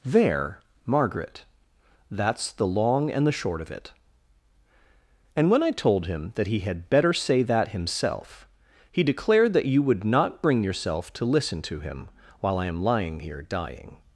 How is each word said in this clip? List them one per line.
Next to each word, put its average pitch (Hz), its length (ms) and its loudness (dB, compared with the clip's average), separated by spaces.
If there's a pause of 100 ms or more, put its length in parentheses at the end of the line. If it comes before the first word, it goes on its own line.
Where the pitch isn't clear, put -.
There, 123 580 2 (240)
Margaret, 120 600 -2 (640)
that's 104 420 -2
the - 140 0
long 117 460 2
and 143 140 0
the 151 60 4
short 85 300 -4
of 78 80 -10
it. - 240 -14 (1400)
And 156 140 4
when 254 140 4
I 330 80 2
told 98 360 0
him 85 280 -6
that 104 120 0
he 107 120 -2
had 87 300 -6
better 147 240 4
say 127 300 2
that 113 260 2
himself, - 800 -6 (440)
he 180 120 0
declared 220 500 4
that 170 120 4
you 135 160 4
would 120 220 2
not 139 380 2
bring 127 220 2
yourself 90 500 -4
to - 100 -6
listen 120 400 0
to 78 160 -8
him 69 300 -10 (300)
while 95 180 0
I 92 80 -2
am 85 180 -4
lying 92 380 -2
here 76 200 -10
dying." - 600 -10 (140)